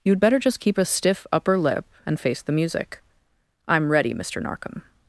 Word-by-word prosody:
You'd 195 -1 +3
better 230 +6 +5
just 260 -1 0
keep 205 -2 0
a 190 - +3
stiff 185 +3 +1
upper 190 +4 +2
lip 150 -6 0 0.2
and 155 - -2
face 130 +1 -2
the 145 - -4
music. 165 +1 -3 0.7
I'm 155 -3 +3
ready, 145 -6 +3
Mister - - -6
Narkom." - - -9
165 Hz, 190 wpm, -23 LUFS, 150-195 Hz, 0.7 s, better